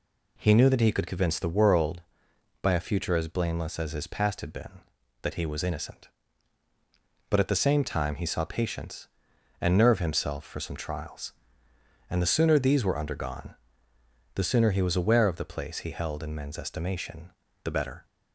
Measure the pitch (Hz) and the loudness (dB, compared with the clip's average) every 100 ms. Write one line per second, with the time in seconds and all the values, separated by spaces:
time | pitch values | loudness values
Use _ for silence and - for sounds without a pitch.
0 | _ _ _ _ 107 107 131 131 113 98 | _ _ _ _ 6 8 6 6 4 2
1 | 90 90 87 - 85 92 107 87 78 85 | -2 0 0 0 -2 4 6 6 2 -4
2 | - _ _ _ _ _ 95 87 - 101 | -16 _ _ _ _ _ 0 0 0 -2
3 | - 85 80 92 85 82 80 - 78 78 | 0 0 0 -2 0 -2 -4 -4 -4 -4
4 | - - 104 - 76 - 67 92 _ _ | -8 -2 -2 -2 -10 -10 -12 -16 _ _
5 | _ _ 80 82 80 76 90 78 - - | _ _ -6 -4 -4 -2 -2 -4 -8 -14
6 | - _ _ _ _ _ _ _ _ _ | -20 _ _ _ _ _ _ _ _ _
7 | _ _ _ 104 98 98 139 147 - 82 | _ _ _ 0 2 2 2 2 0 -2
8 | 76 73 85 - 80 - 117 - - - | -2 -2 -4 -4 -4 -2 -4 -6 -10 -14
9 | - _ _ _ _ _ 87 92 120 107 | -20 _ _ _ _ _ 2 6 6 4
10 | 85 76 76 69 - 76 - 73 - 78 | 0 -2 -4 -6 -10 -12 -10 -10 -8 -8
11 | 76 - - _ _ _ _ _ _ _ | -8 -12 -14 _ _ _ _ _ _ _
12 | _ 90 87 - 160 151 127 143 101 69 | _ 0 2 2 4 4 4 2 0 -2
13 | 76 71 65 62 - - _ _ _ _ | -4 -6 -6 -8 -14 -18 _ _ _ _
14 | _ _ _ - 95 120 113 98 92 90 | _ _ _ -6 0 2 2 2 2 2
15 | 90 117 104 85 82 - 71 - 82 - | 2 4 2 0 -8 -6 -8 -8 -10 -6
16 | 82 73 76 78 73 73 71 - 87 92 | -6 -4 -6 -6 -6 -8 -8 -6 -4 -4
17 | - 80 85 _ _ _ - 78 67 65 | -8 -12 -16 _ _ _ -4 -4 -4 -10
18 | _ _ _ | _ _ _